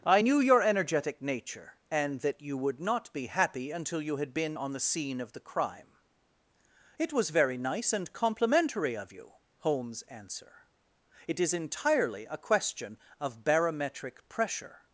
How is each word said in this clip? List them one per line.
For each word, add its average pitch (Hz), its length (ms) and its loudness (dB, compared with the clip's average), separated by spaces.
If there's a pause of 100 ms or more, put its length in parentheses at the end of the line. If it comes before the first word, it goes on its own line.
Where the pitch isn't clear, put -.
"I 202 200 8
knew 269 180 4
your 254 240 8
energetic 165 580 2
nature, 123 600 -6 (100)
and 143 300 0
that 143 200 0
you 143 160 -4
would 135 220 0
not 214 340 -4
be 131 140 -6
happy 147 460 0
until 165 280 -4
you 151 140 -2
had 135 180 -4
been 156 240 -2
on 139 180 -4
the 135 80 -6
scene 135 420 -4
of 113 100 -8
the - 80 -14
crime." 90 560 -6 (1000)
"It 320 160 -2
was 240 160 2
very 143 260 4
nice 135 380 -2
and 190 180 -4
complimentary 226 800 0
of 101 200 -10
you," 90 220 -18 (240)
Holmes 127 440 -2
answer. - 640 -16 (640)
"It 160 100 -2
is 175 140 2
entirely 160 720 0
a 151 120 -8
question - 600 -2 (220)
of 117 240 -6
barometric 151 800 0
pressure." - 560 -6 (100)